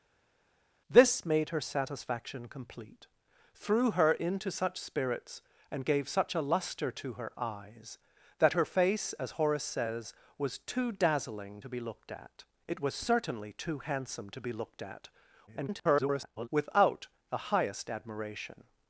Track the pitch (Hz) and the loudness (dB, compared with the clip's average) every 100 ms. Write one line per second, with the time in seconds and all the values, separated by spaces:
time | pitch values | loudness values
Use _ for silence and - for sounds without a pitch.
0 | _ _ _ _ _ _ _ _ _ 143 | _ _ _ _ _ _ _ _ _ 10
1 | 247 - 165 156 156 160 - 143 131 131 | 10 4 0 0 2 -2 -2 -4 -2 -6
2 | - 117 - 127 120 139 123 - 107 - | -4 -4 -4 -10 -10 -12 -12 -12 -14 -18
3 | - _ _ _ _ - - 220 247 180 | -20 _ _ _ _ -12 2 4 4 6
4 | 156 - 170 190 196 - 135 - - 151 | 6 6 0 -2 -4 -2 -4 -4 -6 -2
5 | 131 117 - - _ _ _ 135 135 143 | 0 -2 -6 -20 _ _ _ -6 0 0
6 | 135 - - 170 143 175 - - 139 - | 2 0 0 -2 0 0 0 -4 -4 -4
7 | 135 120 117 - 117 104 98 117 113 - | -8 -8 -10 -6 -6 -6 -12 -18 -18 -20
8 | _ _ - _ 156 170 160 190 180 214 | _ _ -20 _ 4 4 0 2 2 2
9 | - - 131 - 151 147 - - 113 117 | -6 -6 -6 0 0 0 -4 -4 -4 -4
10 | 113 - - - 143 - - 254 247 202 | -10 -18 -20 -6 -6 -6 -6 -2 -2 2
11 | 170 147 139 104 101 104 107 123 117 104 | 2 2 -2 -8 -10 -12 -8 -6 -6 -10
12 | - 90 - - - _ - 170 139 - | -12 -12 -12 -20 -20 _ -8 -2 -2 -2
13 | - 233 - 117 104 - - 147 - 139 | 0 2 0 -6 -8 -8 -6 -6 -4 -4
14 | 127 - 101 123 120 110 113 - 101 - | -4 -10 -10 -8 -6 -6 -6 -8 -12 -12
15 | - _ _ - - 110 139 202 165 143 | -18 _ _ -20 -14 -8 -6 0 4 4
16 | 135 139 - - 117 151 147 208 185 - | 4 -2 -4 -10 0 0 2 6 6 4
17 | - _ _ 123 - 202 117 98 - 110 | -12 _ _ -6 0 2 2 -4 -6 -8
18 | 113 107 107 104 - - - _ | -6 -6 -6 -8 -12 -14 -20 _